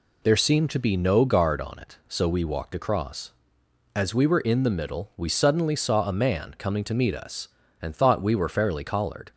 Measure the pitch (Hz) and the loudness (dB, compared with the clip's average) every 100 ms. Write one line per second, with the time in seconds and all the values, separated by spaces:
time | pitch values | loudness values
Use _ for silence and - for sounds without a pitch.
0 | _ _ 107 107 - 151 156 131 120 95 | _ _ 2 2 4 2 2 0 0 2
1 | 90 104 131 110 80 73 67 - - - | 4 4 4 4 2 0 -6 -12 -18 -20
2 | _ - 85 87 80 73 - 87 - 101 | _ -2 0 0 -2 -4 -6 -10 -4 -4
3 | 69 - - _ _ _ _ _ _ - | -4 -12 -16 _ _ _ _ _ _ -4
4 | 95 110 147 170 110 123 131 90 73 76 | -2 0 2 2 2 2 2 0 -4 -8
5 | 107 - 107 - 143 156 160 151 - 107 | -10 -6 -4 2 2 2 -2 -2 0 0
6 | 101 95 127 101 95 - 101 104 104 113 | 0 0 0 0 -6 -8 -4 -4 -2 0
7 | 123 76 - - - _ _ _ 82 76 | 0 -2 -10 -14 -14 _ _ _ -10 2
8 | 135 104 101 110 82 - 107 87 - 104 | 4 4 2 0 0 0 0 -2 -4 -4
9 | 98 - - | -4 -6 -16